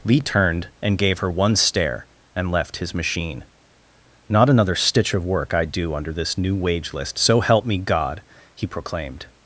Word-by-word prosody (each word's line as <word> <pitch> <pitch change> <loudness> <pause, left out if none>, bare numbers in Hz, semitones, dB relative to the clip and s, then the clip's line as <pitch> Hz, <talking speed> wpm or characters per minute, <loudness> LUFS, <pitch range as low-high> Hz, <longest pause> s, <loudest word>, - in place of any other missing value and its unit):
Lee 120 +6 +4
turned 95 - +1
and 100 -1 0
gave 95 -2 +1
her 95 - -2
one 100 +5 +1
stare, - - +2 0.3
and 90 -1 -3
left 85 - -2
his 90 -1 -7
machine. 85 -1 -4 0.8
"Not 105 +6 +5
another 110 -9 +4
stitch - - +3
of 95 -4 -1
work 95 +1 -3
I 85 -1 +2
do 80 +1 -4
under 75 +2 -6
this 80 +3 -3
new 95 +1 -1
wage 85 -4 -3
list, - - -7
so 115 +1 +5
help 115 -1 +3
me, 110 -5 -1
God!" 95 - -2 0.3
he - - -6
proclaimed. - - -9
90 Hz, 185 wpm, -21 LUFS, 85-100 Hz, 0.8 s, Not